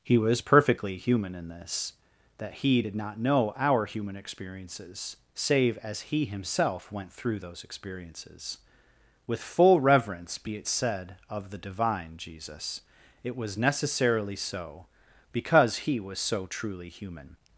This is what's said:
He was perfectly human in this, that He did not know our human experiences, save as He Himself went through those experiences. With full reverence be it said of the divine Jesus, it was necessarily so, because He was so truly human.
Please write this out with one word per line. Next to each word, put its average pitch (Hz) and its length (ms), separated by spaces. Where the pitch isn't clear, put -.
He 120 140
was 113 240
perfectly 117 560
human 101 380
in 85 120
this, - 460
that 104 180
He 127 260
did 101 160
not 107 240
know 120 400
our 131 260
human 101 320
experiences, 95 1000
save 127 480
as 107 200
He 151 220
Himself 101 680
went 95 200
through 110 280
those 87 240
experiences. 87 960
With 117 140
full 180 400
reverence 107 580
be 107 180
it 104 100
said 92 500
of 98 220
the 98 80
divine 95 580
Jesus, 78 640
it 123 140
was 107 220
necessarily 117 760
so, 87 480
because 123 460
He 135 220
was 95 200
so 95 260
truly 90 420
human. 85 500